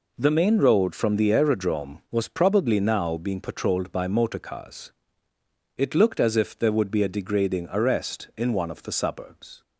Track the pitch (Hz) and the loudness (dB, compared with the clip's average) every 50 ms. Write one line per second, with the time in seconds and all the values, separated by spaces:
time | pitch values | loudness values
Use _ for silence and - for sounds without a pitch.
0 | _ _ _ - 120 147 151 156 180 208 226 208 147 127 113 101 95 90 - - | _ _ _ 0 0 2 2 4 2 2 2 4 4 4 6 4 2 0 0 -2
1 | - 107 107 104 110 104 104 127 151 151 127 95 90 90 80 76 71 69 71 - | 0 0 2 2 2 4 4 2 2 2 0 0 0 -2 -2 -2 -4 -8 -12 -16
2 | _ _ - 117 110 - _ - 170 196 190 202 156 123 107 101 98 110 110 101 | _ _ -4 -4 -4 -4 _ 0 2 4 4 2 2 2 0 2 2 2 0 0
3 | 87 85 82 80 82 98 98 92 - - - - - 104 92 92 92 90 - 92 | 0 -2 -2 -2 -4 -4 -6 -4 -6 -8 -8 -2 0 0 0 0 -2 -4 -4 -4
4 | 90 92 101 117 120 110 - 90 - - - 52 50 - - - - - _ _ | -2 0 0 0 0 -2 -4 -8 -8 -10 -12 -12 -12 -14 -18 -18 -18 -20 _ _
5 | _ _ _ _ _ _ _ _ _ _ _ _ _ _ _ - 135 131 - 165 | _ _ _ _ _ _ _ _ _ _ _ _ _ _ _ -4 -4 0 4 4
6 | 208 226 - - 123 117 110 110 104 - - _ 117 110 107 110 107 98 101 104 | 4 4 4 0 0 2 2 2 0 0 -2 _ 0 2 2 2 0 0 0 0
7 | 101 95 87 104 92 92 104 101 98 95 95 90 87 - 85 104 113 127 120 82 | 0 0 -2 -6 -4 -2 0 0 2 0 0 -2 -4 -4 -2 0 0 0 0 -2
8 | - - - - - - _ - 117 123 113 95 85 82 80 - - 107 98 - | -4 -8 -12 -12 -16 -18 _ -4 -2 -2 0 -2 -2 -4 -6 -10 -10 -8 -6 -2
9 | - 80 71 - - - - _ - - - - _ _ _ | -4 -4 -4 -6 -14 -16 -18 _ -20 -20 -20 -20 _ _ _